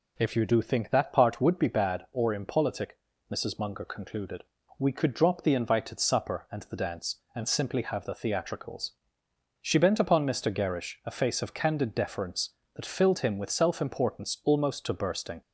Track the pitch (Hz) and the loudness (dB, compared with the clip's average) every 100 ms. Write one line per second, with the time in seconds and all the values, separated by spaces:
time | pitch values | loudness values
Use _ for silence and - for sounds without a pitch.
0 | _ _ 120 - - 180 - 127 104 135 | _ _ 0 2 4 2 4 -2 2 2
1 | - - 120 - 135 175 139 110 98 90 | 4 6 6 6 2 4 0 2 0 -2
2 | - 131 117 104 98 156 143 - - _ | -6 -2 0 0 -2 0 0 -2 -8 _
3 | _ _ _ - 107 - 104 98 95 - | _ _ _ -4 -4 -4 -6 -6 -10 -10
4 | - 110 95 92 - _ _ - 135 131 | -8 -6 -6 -10 -14 _ _ -2 -2 0
5 | 151 - 170 180 160 135 117 113 - 110 | -2 4 2 4 2 2 2 0 0 -4
6 | - 127 - 90 - 104 - 98 90 85 | 0 0 0 -6 -6 -12 -10 -6 -4 -4
7 | - - _ 120 113 - 131 127 - 104 | -10 -12 _ -8 -4 -2 0 -2 -2 -6
8 | - - 117 95 - - - - - _ | -6 -4 -2 -2 -2 -10 -10 -10 -10 _
9 | _ _ _ _ _ _ - 156 175 214 | _ _ _ _ _ _ 0 4 6 4
10 | 190 165 143 120 117 104 95 90 - - | 4 4 2 -2 -2 0 -2 -2 -6 -12
11 | - - 123 - 113 - 156 151 123 110 | -12 -2 -2 -2 -6 -2 -2 0 -2 -2
12 | 101 - 92 - - _ _ - - - | -4 -4 -4 -4 -8 _ _ -14 -12 2
13 | 190 185 120 101 101 - 110 - 139 - | 2 4 0 -2 -4 0 0 2 -4 0
14 | 123 - 98 - - 147 143 - - - | -2 -2 -10 -2 2 2 2 -2 -6 -2
15 | 95 - - 127 _ | -2 -4 -8 -12 _